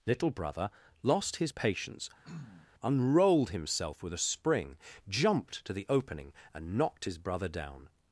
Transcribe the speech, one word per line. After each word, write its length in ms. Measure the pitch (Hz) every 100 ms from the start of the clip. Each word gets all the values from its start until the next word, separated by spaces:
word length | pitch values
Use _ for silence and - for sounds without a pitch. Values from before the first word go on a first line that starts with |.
| -
Little 240 | - 170
Brother 400 | - 78 80 98 - - _
lost 320 | 120 180 -
his 160 | - 160
patience, 600 | - 113 95 - - - - - 165 120 90 - _
unrolled 680 | 113 139 127 156 196 165 123
himself 520 | 85 76 - 82 76
with 100 | 87
a 120 | 87
spring, 520 | - - 160 135 71 65 - - -
jumped 560 | 98 202 180 - -
to 80 | -
the 140 | 98 98
opening, 460 | 135 127 78 69 - -
and 240 | 80 80 104
knocked 280 | 156 _
his 160 | - 82
brother 280 | 90 90 92
down. 420 | 82 73 69 69 _ _